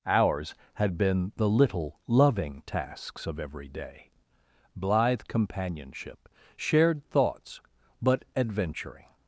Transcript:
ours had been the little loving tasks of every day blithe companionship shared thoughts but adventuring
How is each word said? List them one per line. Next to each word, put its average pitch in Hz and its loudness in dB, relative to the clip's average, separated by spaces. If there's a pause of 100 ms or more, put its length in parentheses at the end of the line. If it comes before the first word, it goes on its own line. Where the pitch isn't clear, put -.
ours 92 2 (200)
had 95 0
been 92 2
the 107 2
little 101 0
loving 107 2
tasks - -8
of 78 -6
every 71 -10
day 69 -12 (640)
blithe 110 2
companionship 87 -4 (260)
shared 160 2
thoughts - 0 (420)
but 127 2 (120)
adventuring 98 -4 (180)